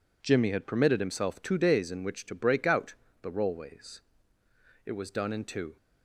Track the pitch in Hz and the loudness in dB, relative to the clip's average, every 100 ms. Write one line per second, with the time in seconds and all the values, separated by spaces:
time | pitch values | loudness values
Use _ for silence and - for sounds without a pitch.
0 | _ _ - 135 110 95 - 113 147 120 | _ _ 2 4 4 0 -2 2 4 4
1 | 95 - 98 - - 185 175 131 85 90 | 0 -2 -4 -4 -4 2 4 4 0 -4
2 | 95 - - 92 117 135 170 143 - - | -6 -8 -12 0 2 2 2 0 -2 -20
3 | _ _ 92 90 101 82 73 - - - | _ _ -8 -2 -2 -2 -12 -16 -18 -20
4 | _ _ _ _ _ _ _ _ - 104 | _ _ _ _ _ _ _ _ -8 -6
5 | 95 - 104 107 104 101 80 - _ _ | -4 -2 -2 -4 -6 -6 -8 -10 _ _